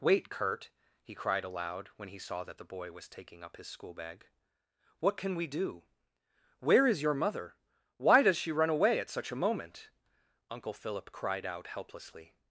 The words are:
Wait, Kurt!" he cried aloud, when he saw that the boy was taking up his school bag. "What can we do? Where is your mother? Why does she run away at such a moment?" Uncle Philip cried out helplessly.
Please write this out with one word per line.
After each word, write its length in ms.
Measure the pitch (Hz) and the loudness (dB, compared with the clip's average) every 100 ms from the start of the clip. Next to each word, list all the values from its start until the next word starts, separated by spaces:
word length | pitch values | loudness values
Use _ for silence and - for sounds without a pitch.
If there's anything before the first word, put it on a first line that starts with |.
Wait, 280 | 139 185 - | 6 4 2
Kurt!" 420 | - 98 110 - _ _ _ | -2 -2 -2 -10 _ _ _
he 100 | - | -16
cried 300 | 101 107 98 | -4 0 0
aloud, 460 | 92 90 85 90 101 - | -2 -6 -6 -6 -10 -12
when 120 | 98 | -12
he 80 | 95 | -12
saw 260 | - 90 | -6 -6
that 140 | 90 82 | -6 -12
the 160 | 90 | -10
boy 180 | 92 87 | -8 -8
was 160 | 85 - | -10 -14
taking 360 | - 92 87 | -16 -16 -14
up 140 | 85 - | -16 -14
his 100 | 90 | -14
school 260 | - 95 | -12 -12
bag. 320 | 87 82 95 - _ _ _ _ _ _ _ | -10 -10 -12 -20 _ _ _ _ _ _ _
"What 160 | 180 | 0
can 200 | 202 196 | 0 -4
we 100 | 175 | -4
do? 380 | 160 143 185 87 _ _ _ _ _ _ _ _ | -4 -4 -4 -6 _ _ _ _ _ _ _ _
Where 300 | 127 214 269 | 6 6 6
is 160 | 165 | 2
your 100 | 151 | 0
mother? 440 | 139 175 151 87 _ _ _ _ _ | 2 0 -2 -10 _ _ _ _ _
Why 260 | 135 247 | 8 8
does 140 | 226 170 | 8 2
she 140 | 165 | -2
run 200 | 156 160 | 2 2
away 280 | 156 208 185 | 4 4 2
at 120 | 101 | -2
such 200 | - - | -6 -6
a 120 | 127 | -2
moment?" 480 | 190 214 85 - - _ _ _ _ _ _ | 0 0 -6 -16 -20 _ _ _ _ _ _
Uncle 240 | 120 110 | -8 -6
Philip 380 | 101 113 101 - | -6 -6 -6 -8
cried 340 | - 104 95 | -4 -2 -2
out 220 | 92 87 - | -4 -6 -8
helplessly. 680 | - 92 90 - 82 80 _ _ | -8 -8 -12 -14 -16 -18 _ _